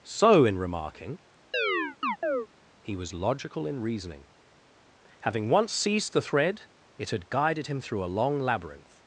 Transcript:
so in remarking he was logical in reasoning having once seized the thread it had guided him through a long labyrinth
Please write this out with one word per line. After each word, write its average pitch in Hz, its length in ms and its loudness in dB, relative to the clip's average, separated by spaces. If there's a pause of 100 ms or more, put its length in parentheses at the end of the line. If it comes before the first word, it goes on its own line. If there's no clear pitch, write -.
so 202 420 8
in 101 120 4
remarking 90 600 -6 (1600)
he 104 140 -8
was 90 180 -8
logical 139 540 -4
in 143 140 -6
reasoning 90 460 -6 (920)
having 110 280 -2
once 208 240 4
seized 208 400 -2
the 151 80 4
thread 165 420 0 (340)
it - 140 -8
had 104 180 -6
guided 151 380 0
him 139 140 -4
through 104 220 -4
a 90 40 -4
long 120 340 0
labyrinth 85 560 -4 (100)